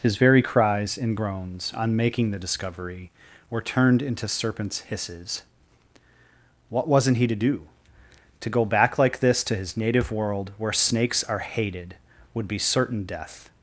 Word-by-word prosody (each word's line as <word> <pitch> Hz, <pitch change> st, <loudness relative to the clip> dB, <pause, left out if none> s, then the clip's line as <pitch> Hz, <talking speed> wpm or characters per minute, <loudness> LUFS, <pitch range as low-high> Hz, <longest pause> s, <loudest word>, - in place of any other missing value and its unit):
His 115 Hz, -4 st, +2 dB
very 130 Hz, +3 st, +8 dB
cries 105 Hz, -4 st, +1 dB
and 115 Hz, -3 st, -2 dB
groans, 95 Hz, -3 st, -5 dB
on 110 Hz, 0 st, -1 dB
making 120 Hz, -1 st, +1 dB
the 100 Hz, -, -6 dB
discovery, 90 Hz, -1 st, -6 dB, 0.4 s
were 115 Hz, -1 st, -3 dB
turned 125 Hz, +1 st, +4 dB
into 120 Hz, -5 st, -5 dB
serpent's 110 Hz, -2 st, -3 dB
hisses. 85 Hz, +1 st, -7 dB, 1.3 s
What 130 Hz, +7 st, -2 dB
wasn't 135 Hz, -3 st, +4 dB
he 120 Hz, +1 st, +3 dB
to 115 Hz, -, -1 dB
do? 120 Hz, +7 st, 0 dB, 0.8 s
To -, -, -5 dB
go 120 Hz, +1 st, +2 dB
back 105 Hz, -, +3 dB
like 130 Hz, -3 st, +3 dB
this 125 Hz, -1 st, +3 dB
to -, -, -2 dB
his 95 Hz, -1 st, -7 dB
native 115 Hz, +2 st, +1 dB
world, 105 Hz, -3 st, -4 dB
where 110 Hz, 0 st, -3 dB
snakes 120 Hz, +3 st, +3 dB
are 105 Hz, -3 st, -3 dB
hated, 90 Hz, -4 st, -6 dB, 0.4 s
would 115 Hz, -3 st, -5 dB
be 105 Hz, 0 st, -5 dB
certain 120 Hz, -4 st, +1 dB
death. 90 Hz, -2 st, -12 dB
110 Hz, 160 wpm, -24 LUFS, 100-120 Hz, 1.3 s, very